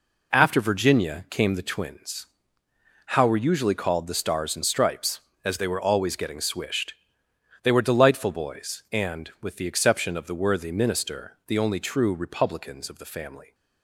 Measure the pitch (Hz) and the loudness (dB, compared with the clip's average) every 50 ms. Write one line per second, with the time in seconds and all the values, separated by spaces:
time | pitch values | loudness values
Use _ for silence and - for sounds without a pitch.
0 | _ _ _ _ _ _ - 131 151 156 - 135 107 110 104 95 107 135 139 123 | _ _ _ _ _ _ 4 6 6 6 4 2 2 2 0 4 6 6 6 6
1 | 92 78 73 78 92 _ - - 113 98 98 90 90 - - - 90 - - - | 4 0 -4 -8 -12 _ 0 2 2 2 2 -2 -4 -6 -6 -6 -6 -6 -8 -14
2 | _ - - - - _ _ _ _ _ _ _ _ _ _ _ _ _ _ _ | _ -12 -12 -12 -12 _ _ _ _ _ _ _ _ _ _ _ _ _ _ _
3 | _ - - 135 127 117 113 110 113 156 180 143 127 104 95 - - 95 87 85 | _ -2 2 4 4 4 4 2 2 0 0 2 2 0 0 2 0 0 0 0
4 | 82 85 85 - - - 82 78 78 78 - 82 76 - - - 123 87 69 - | -2 -4 -6 -4 -2 0 -2 -2 -2 -4 -6 -4 -4 -2 2 2 2 2 2 -2
5 | - - - - _ _ _ _ _ 98 92 - 98 92 90 92 - 98 104 101 | -6 -6 -6 -8 _ _ _ _ _ -4 -2 -2 -2 -2 -2 0 2 2 2 2
6 | 95 87 85 - - - - - - - - 180 - - - - - - - _ | 2 -2 -4 -4 -8 -8 -6 -6 -6 -6 -6 -6 -8 -6 -6 -6 -6 -8 -12 _
7 | _ _ _ _ _ _ _ _ _ _ - _ _ 127 123 123 110 131 123 117 | _ _ _ _ _ _ _ _ _ _ -20 _ _ 4 4 4 2 2 6 8
8 | 131 139 135 - - 104 78 85 78 71 65 - - - - - _ _ - 107 | 8 6 6 4 -2 -4 -4 -4 -8 -8 -8 -12 -12 -12 -12 -12 _ _ -4 -2
9 | 101 90 82 80 78 - - _ - 95 - - 92 87 - - - 120 110 - | -2 -2 -4 -8 -12 -14 -16 _ -10 -10 -8 -6 -8 -4 -4 2 2 2 2 2
10 | - 98 87 85 78 - 90 85 92 101 98 87 82 82 85 98 117 120 92 - | -2 -4 -4 -6 -6 -8 -4 -2 0 0 0 0 -2 -4 -2 0 0 0 0 -2
11 | - - 76 67 - - _ _ _ - 107 104 110 107 98 90 - - - 139 | -6 -6 -10 -12 -14 -16 _ _ _ -2 0 0 2 0 0 -2 -4 -4 0 0
12 | 120 104 92 82 87 - - - 139 92 85 80 - - 69 - - - 73 - | 2 2 0 -2 -6 -8 0 -2 0 0 0 -8 -12 -12 -12 -12 -12 -14 -14 -16
13 | - - - 87 76 69 67 69 69 _ _ _ _ _ _ _ | -18 -12 -10 -10 -10 -10 -14 -18 -20 _ _ _ _ _ _ _